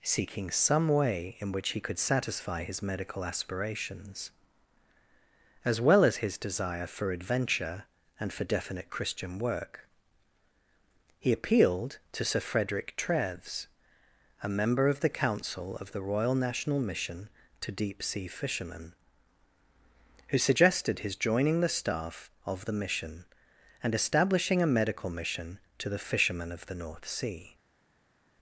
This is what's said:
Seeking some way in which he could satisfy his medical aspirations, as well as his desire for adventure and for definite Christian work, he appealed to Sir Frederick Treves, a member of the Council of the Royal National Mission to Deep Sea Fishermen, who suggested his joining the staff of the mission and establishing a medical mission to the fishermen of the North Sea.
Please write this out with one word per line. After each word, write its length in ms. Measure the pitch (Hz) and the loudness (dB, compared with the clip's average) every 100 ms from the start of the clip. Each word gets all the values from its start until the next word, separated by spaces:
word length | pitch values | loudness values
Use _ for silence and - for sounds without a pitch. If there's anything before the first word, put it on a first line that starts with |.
Seeking 460 | - - 95 - 95 | 0 0 0 -6 -2
some 380 | - - 151 160 | 2 4 4 4
way 480 | 147 139 92 87 - | 4 4 0 -4 -6
in 120 | 101 | -4
which 180 | 95 - | -2 -2
he 100 | 107 | -4
could 200 | - 92 | -4 -2
satisfy 640 | - 135 - - - 85 | 2 2 0 -6 -4 -4
his 180 | 82 - | -4 -4
medical 420 | 98 95 95 - | -4 -4 -6 -6
aspirations, 1080 | 90 - - 92 107 110 - 95 95 95 - _ _ _ _ _ _ _ _ _ _ _ _ - | -4 -4 -4 -4 -4 -4 -8 -8 -12 -12 -12 _ _ _ _ _ _ _ _ _ _ _ _ -4
as 160 | 127 110 | 0 4
well 240 | 127 202 | 8 10
as 140 | 143 - | 8 4
his 220 | 104 - | -4 -4
desire 480 | 104 92 92 87 87 | -4 -2 -2 -4 -6
for 240 | - 98 | -2 -2
adventure 720 | 87 92 127 123 - 82 90 - _ _ _ | -2 0 0 2 -2 -2 -8 -12 _ _ _
and 140 | 107 | -6
for 100 | - | -4
definite 460 | 98 98 - 92 - | 0 0 0 -8 -8
Christian 480 | - 95 - 90 92 | -6 -6 -6 -8 -4
work, 440 | 120 87 95 - - _ _ _ _ _ _ _ _ _ _ _ _ _ | -2 -2 -6 -14 -20 _ _ _ _ _ _ _ _ _ _ _ _ _
he 120 | 127 | 2
appealed 680 | 113 - 233 117 90 123 - _ | 2 4 6 6 4 -4 -10 _
to 120 | - | -4
Sir 140 | - 110 | 0 0
Frederick 560 | - 120 101 101 - - | 0 0 0 -2 -4 -8
Treves, 680 | - 165 98 87 - - - _ _ _ _ _ _ _ | -2 0 0 -6 -10 -10 -10 _ _ _ _ _ _ _
a 80 | 104 | -2
member 380 | 101 110 123 139 | 2 2 4 4
of 140 | 139 | 4
the 80 | 156 | 0
Council 680 | - 131 107 - - 90 - | 2 0 0 -4 -6 -6 -8
of 140 | 98 | -6
the 100 | 104 | -6
Royal 320 | 98 104 120 | -2 0 2
National 460 | 131 123 120 - 143 | 2 0 -2 -2 -2
Mission 500 | 113 - - 87 107 _ _ _ | -2 -4 -6 -8 -12 _ _ _
to 120 | - | -8
Deep 300 | 95 104 - | -4 -4 -2
Sea 260 | - 104 92 | -4 -4 -6
Fishermen, 680 | - - - 85 82 82 _ _ _ _ _ _ _ _ _ _ _ _ - - | -6 -4 -4 -6 -10 -14 _ _ _ _ _ _ _ _ _ _ _ _ -20 -2
who 100 | 131 | 2
suggested 600 | - 123 180 - - 98 | 4 8 6 6 -2 -2
his 160 | 101 | -4
joining 460 | - 117 113 147 165 | -2 0 2 2 2
the 80 | 170 | 2
staff 600 | - - 82 82 - - _ - | 0 -2 -2 -4 -10 -20 _ -6
of 180 | 95 | -4
the 80 | - | -4
mission 520 | 107 98 - 80 82 87 _ _ _ - - | -4 -2 -4 -6 -14 -18 _ _ _ -20 -4
and 100 | 120 | -2
establishing 680 | 110 - 151 190 185 - 180 | 2 4 4 4 2 2 2
a 100 | 165 | 4
medical 380 | 117 110 - 92 | 4 4 0 -6
mission 480 | 85 82 - 82 95 _ _ | -4 -6 -6 -8 -12 _ _
to 120 | 107 | -4
the 100 | 101 | -4
fishermen 520 | - 110 - 87 85 | -2 0 2 0 -6
of 140 | 87 | -8
the 100 | - | -8
North 320 | 90 82 80 - | -8 -8 -10 -8
Sea. 420 | - 120 85 90 _ _ _ _ _ _ _ _ _ | -4 -4 -6 -14 _ _ _ _ _ _ _ _ _